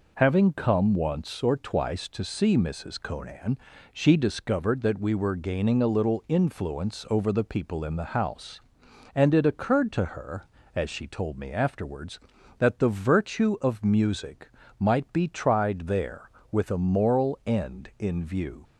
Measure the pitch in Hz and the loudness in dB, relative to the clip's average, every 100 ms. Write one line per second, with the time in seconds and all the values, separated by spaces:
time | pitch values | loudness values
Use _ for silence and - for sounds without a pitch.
0 | _ - 135 175 196 - - 95 104 95 | _ 2 4 6 4 2 2 4 4 2
1 | 78 73 - - 120 139 - 90 64 95 | 0 -4 -8 -2 0 -2 -2 -2 -2 -6
2 | - - 95 - 214 165 82 67 - - | -10 -8 -8 0 2 2 0 -4 -12 -12
3 | - 73 64 - 104 135 - - - - | -8 -8 -10 -8 -4 -4 -8 -20 -20 0
4 | 143 165 113 - - 92 90 131 113 101 | 4 4 2 -2 -4 -2 0 0 -2 -2
5 | 104 107 98 92 82 92 107 123 120 110 | -2 0 -2 -2 -4 -2 2 2 2 2
6 | 110 113 - 165 170 - 87 71 101 - | 0 -2 0 2 2 0 -6 -4 -4 -6
7 | - 110 104 104 107 104 - 82 78 80 | -2 0 0 -2 -2 -6 -4 -6 -4 -4
8 | 82 123 87 - - - _ _ - - | -4 -2 -4 -6 -16 -20 _ _ -20 -20
9 | - - 143 156 151 - - 277 240 - | -8 2 4 6 2 -2 0 0 2 -2
10 | 92 - 65 82 - _ _ - 76 - | -4 -6 -10 -12 -12 _ _ -4 -4 -6
11 | 78 - 85 67 67 85 139 - 73 69 | -12 -6 -6 -6 -8 -2 -4 -4 -10 -10
12 | 78 - _ _ - _ 123 - 127 101 | -12 -14 _ _ -20 _ 0 4 0 2
13 | 104 180 - - 220 208 131 110 104 107 | 4 4 2 0 0 2 0 2 2 4
14 | 107 95 73 - - - - _ 98 127 | 4 0 -8 -16 -20 -20 -20 _ 2 2
15 | - 165 175 - 139 110 104 95 82 98 | 0 -2 -2 0 2 2 2 -2 -2 -2
16 | 67 - - _ _ 107 - 92 92 95 | -2 -8 -20 _ _ -2 0 0 2 4
17 | 110 127 135 - - 113 69 64 67 _ | 4 2 0 -2 -2 -2 -2 -10 -18 _
18 | 104 87 82 95 78 71 - | -4 -2 -4 -4 -4 -8 -20